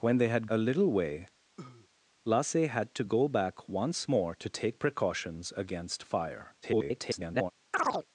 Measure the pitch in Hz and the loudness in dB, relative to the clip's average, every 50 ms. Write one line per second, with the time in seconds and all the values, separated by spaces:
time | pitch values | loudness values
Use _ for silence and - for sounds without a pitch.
0 | - 117 123 123 120 113 117 117 113 107 113 110 110 120 135 175 202 175 113 95 | 4 4 4 4 4 4 2 0 0 2 0 2 2 2 2 4 4 4 4 2
1 | 85 76 73 78 92 - _ _ _ _ _ - 143 127 123 117 107 _ _ _ | 2 0 -4 -6 -10 -14 _ _ _ _ _ -18 -18 -18 -18 -20 -20 _ _ _
2 | _ _ _ _ _ 117 110 123 143 - - 165 160 147 117 120 107 - _ - | _ _ _ _ _ 2 2 2 2 2 2 2 2 2 0 -2 -2 -2 _ -4
3 | 117 98 110 113 135 147 131 110 95 92 - - - - 90 95 107 151 175 - | -2 2 4 4 4 4 2 2 0 0 -2 -8 -12 -4 -2 0 0 0 -2 -4
4 | - - 143 107 90 85 85 _ - 104 - - - 110 - _ - 147 - - | -2 2 2 2 2 0 -4 _ -8 -8 -6 -2 -2 -4 -2 _ -4 -2 0 0
5 | - 90 85 - - 90 82 82 90 - - 98 101 95 95 85 85 92 - - | 0 0 0 -2 -6 -8 -10 -8 -10 -8 -6 -6 -6 -4 -6 -6 -6 -8 -8 -10
6 | - - - 95 85 151 123 107 - - - _ - - - 110 139 143 131 - | -6 -2 -2 -2 -2 -2 -6 -10 -14 -18 -20 _ -4 0 0 0 2 0 -4 -4
7 | - - 117 - 85 85 85 - 98 90 _ _ _ _ - - 330 285 233 175 | -2 -4 -4 -4 -4 -2 -2 -2 -2 -2 _ _ _ _ -2 0 0 0 0 -2
8 | - _ | -6 _